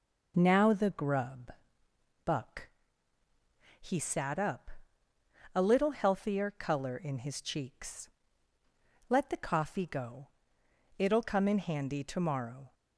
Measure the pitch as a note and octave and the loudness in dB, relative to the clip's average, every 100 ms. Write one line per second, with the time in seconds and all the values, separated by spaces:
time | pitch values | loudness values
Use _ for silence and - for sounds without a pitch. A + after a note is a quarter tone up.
0 | _ _ _ F3 F3+ F#3+ A3 G3 G#3 - | _ _ _ 4 6 8 6 4 0 0
1 | C#3+ C#3 B2+ C3 A#2+ - _ _ _ _ | 0 0 -2 -10 -16 -20 _ _ _ _
2 | _ _ - C#3+ - - - _ _ _ | _ _ -2 -2 -2 -16 -18 _ _ _
3 | _ _ _ _ _ _ - _ - F3 | _ _ _ _ _ _ -20 _ -4 -4
4 | - E3 C#3 D3 G3+ B2 - - - _ | -2 -4 -2 -2 -2 -4 -10 -14 -14 _
5 | _ _ _ _ - F#3 F#3 B3+ D4 C4+ | _ _ _ _ -4 2 4 4 4 2
6 | G3 F#3+ - G3 G3+ _ - D3 C3+ B2 | 2 2 -2 -2 -4 _ -2 0 0 -6
7 | D3+ C3 C#3 - - D#3 B2+ _ - - | -6 -6 -6 -8 -6 -6 -8 _ -14 -14
8 | - _ _ _ _ _ _ _ _ _ | -18 _ _ _ _ _ _ _ _ _
9 | _ B3+ - F4 - E3 D3+ - F3+ C#3+ | _ 0 0 -8 -2 -2 0 -6 -6 -6
10 | A#2+ B2 C#3+ _ _ _ _ _ _ - | -8 -12 -20 _ _ _ _ _ _ -2
11 | F#3+ A3 - G3+ G3+ G#3 F3 D3 C#3 C#3+ | 2 2 2 2 2 2 0 -2 -2 -4
12 | C#3 F3+ E3+ C3+ A#2 B2+ C3+ _ _ | -4 -2 0 -2 -4 -10 -18 _ _